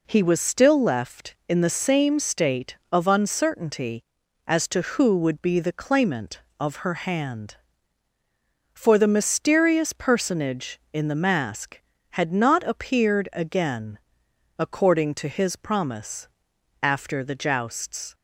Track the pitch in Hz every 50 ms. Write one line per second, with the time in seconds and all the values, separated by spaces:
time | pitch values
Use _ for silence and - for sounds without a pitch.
0 | _ - - 214 185 170 170 156 - - - - 247 285 311 285 247 185 131 123
1 | 123 - - - - - - _ _ - 175 175 170 170 - - - - 269 277
2 | 285 294 294 294 - - - - 170 139 127 127 127 - - _ _ _ - 175
3 | 165 190 196 202 208 190 - - 302 320 - - 165 147 - - 135 117 117 113
4 | _ _ _ _ _ _ _ _ _ - 160 165 - - - 190 165 - - -
5 | 285 233 196 180 160 160 156 - - 180 175 175 160 175 - - - - 277 269
6 | 262 190 127 113 104 - - - _ _ _ _ 143 151 139 - - 185 170 -
7 | - 190 180 165 147 135 120 110 107 101 - _ _ _ _ _ _ _ _ _
8 | _ _ _ _ _ _ _ _ _ _ _ _ _ _ _ - - 233 214 202
9 | 214 208 208 208 208 - - - _ 294 302 320 330 330 320 320 320 - - _
10 | - - 247 226 - - 185 160 147 135 127 127 - - - _ _ _ - 151
11 | 151 151 147 151 170 190 190 160 131 107 - - - _ - - _ _ _ _
12 | _ _ - - 175 160 175 202 226 262 311 359 - - 226 _ - - 269 247
13 | 226 214 208 202 190 - - - 165 160 - 190 170 147 123 113 107 107 104 -
14 | _ _ _ _ _ _ _ _ _ _ _ - 160 _ - - 196 185 175 160
15 | 156 151 147 - - 143 - - 196 185 - _ - - 214 202 175 131 117 107
16 | 104 - - - - _ _ _ _ _ _ _ _ _ _ _ - 143 139 135
17 | - - 156 135 131 139 139 131 - 151 139 127 120 110 - - - - - -
18 | - - _ _